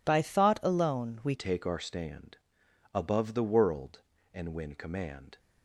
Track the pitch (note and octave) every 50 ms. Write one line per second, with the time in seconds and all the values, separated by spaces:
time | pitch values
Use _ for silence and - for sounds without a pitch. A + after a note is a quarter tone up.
0 | _ - D#3 D#3 D#3 - - G3 G3 G#3 G#3+ - - F#3 F#3 F3 E3+ D#3 C3+ B2
1 | A#2+ A#2 A2+ A2+ A2+ C#3+ C3+ - - G2 F2+ F2 - F2+ F2 D#2+ - - - F2+
2 | E2 D#2 C#2+ C2+ C#2 - - _ _ _ _ _ _ _ _ _ _ _ - G2+
3 | F2 E2 G#2 A2 A2 A2 A2 A#2+ A#2 G#2 G#2+ A2+ A2 F2+ D#2 C#2+ C2+ C#2 - -
4 | _ _ _ _ _ _ - F#2 E2+ E2+ D#2+ E2 D#2 D2+ D2 - - E2 E2+ G2
5 | F#2 D2+ C#2 C#2 C2+ C#2 - _ _ _ _ _